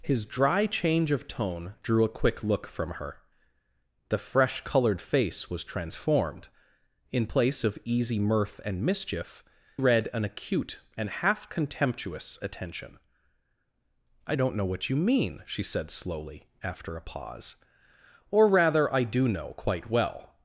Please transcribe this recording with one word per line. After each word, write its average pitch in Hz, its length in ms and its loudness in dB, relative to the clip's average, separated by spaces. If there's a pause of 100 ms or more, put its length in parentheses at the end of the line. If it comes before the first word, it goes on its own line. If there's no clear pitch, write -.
His 117 220 2
dry 156 400 2
change 165 460 2
of 143 160 -2
tone 90 560 -4
drew 113 200 4
a 110 140 0
quick - 260 2
look 104 220 2
from - 260 -6
her. 73 300 -10 (880)
The 107 80 2
fresh - 440 0
coloured 117 400 2
face - 480 0
was 87 140 -4
transformed. 85 840 -2 (640)
In 120 160 0
place 131 360 2
of 104 220 0
easy 120 340 0
mirth 104 460 2
and 98 200 -2
mischief, - 600 -4 (300)
read 120 380 4
an 110 120 0
acute - 560 -4 (160)
and 104 120 -4
half - 380 -2
contemptuous 127 960 -4
attention. - 580 -10 (1300)
"I - 80 0
don't 131 200 0
know 101 100 0
what 92 240 -4
you 135 60 0
mean," 170 500 0
she - 180 -6
said 80 260 -4
slowly, 78 580 -6 (140)
after 87 360 -8
a - 100 -12
pause. 60 480 -10 (760)
"Or 214 180 6
rather 160 460 6
I 131 100 4
do 123 240 2
know 82 260 -2
quite - 360 -2
well. - 560 0